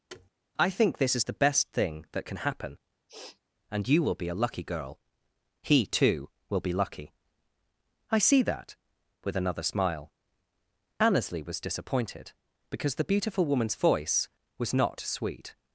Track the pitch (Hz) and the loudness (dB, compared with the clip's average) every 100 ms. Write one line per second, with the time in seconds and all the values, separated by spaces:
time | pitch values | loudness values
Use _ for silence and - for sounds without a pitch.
0 | _ - _ _ _ - 180 - 214 - | _ -20 _ _ _ 0 0 4 2 4
1 | 131 120 - 110 143 135 - - 95 78 | 0 2 -2 2 2 2 -2 0 0 -2
2 | - - - 92 147 - 73 71 _ _ | -6 -8 -6 -4 -4 -4 -10 -10 _ _
3 | _ - - - _ _ _ 104 101 156 | _ -18 -18 -20 _ _ _ -4 2 2
4 | 131 87 85 90 120 - 87 85 69 71 | 2 -2 -4 -2 -2 -4 -6 -6 -6 -12
5 | _ _ _ _ _ _ - 147 104 - | _ _ _ _ _ _ 2 2 2 2
6 | 131 78 71 _ _ 98 92 90 - - | 2 2 -6 _ _ -2 0 -2 -2 -6
7 | 73 _ _ _ _ _ _ _ _ _ | -14 _ _ _ _ _ _ _ _ _
8 | _ 214 - 269 151 67 - - _ _ | _ 2 4 4 2 -4 -8 -20 _ _
9 | _ _ 98 92 92 85 82 104 92 80 | _ _ -4 0 0 -2 -2 0 0 -2
10 | 73 _ _ _ _ _ _ _ _ _ | -10 _ _ _ _ _ _ _ _ _
11 | 226 160 - 85 76 85 92 - - 131 | 2 2 0 -6 -6 -6 -6 -6 -2 -2
12 | 113 - - _ _ _ _ - 143 - | -2 -8 -16 _ _ _ _ -4 -4 -2
13 | 151 202 208 - 156 135 113 - 170 90 | 0 0 0 0 2 2 0 2 2 2
14 | 78 - - _ _ _ 120 131 117 - | 0 -2 -2 _ _ _ -2 2 0 -2
15 | - - 104 64 - - _ | -10 -6 -6 -6 -16 -20 _